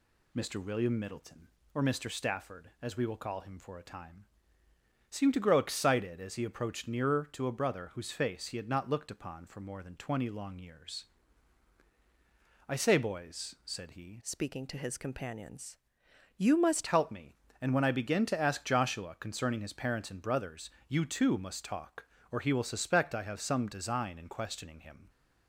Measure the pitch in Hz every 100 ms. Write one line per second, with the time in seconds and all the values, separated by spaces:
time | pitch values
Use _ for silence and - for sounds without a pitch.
0 | _ _ _ 123 113 104 95 107 120 117
1 | 101 90 - 80 82 _ _ 147 139 123
2 | 113 - 117 95 - 90 85 _ 120 104
3 | 117 104 110 95 101 92 - 90 - 92
4 | 85 87 104 _ _ _ _ _ _ _
5 | _ - 277 254 202 156 - - 139 127
6 | 98 85 95 - 113 - 117 - - 117
7 | 131 147 147 - 127 117 139 95 90 -
8 | - - 127 87 - 117 107 135 123 147
9 | - 104 95 82 85 104 98 98 90 87
10 | - 143 120 104 98 90 90 78 78 -
11 | - _ _ _ _ _ _ _ _ _
12 | _ _ _ _ _ _ - 135 - 175
13 | 113 92 85 - - - - - 87 -
14 | 87 113 - - 143 131 135 135 127 -
15 | 143 131 131 113 98 135 - - _ _
16 | _ - _ - 196 320 339 311 - 165
17 | 147 98 71 _ _ _ 127 131 135 127
18 | 120 160 226 170 147 135 - 127 127 -
19 | 87 - 110 - 123 117 101 - 127 117
20 | - 95 107 131 92 78 - - _ 147
21 | 156 - 262 117 92 - - 92 76 -
22 | - _ - 120 139 131 117 110 - 175
23 | - 110 104 101 - 135 113 98 101 123
24 | 107 85 85 - 110 - 87 78 80 71
25 | 95 _ _ _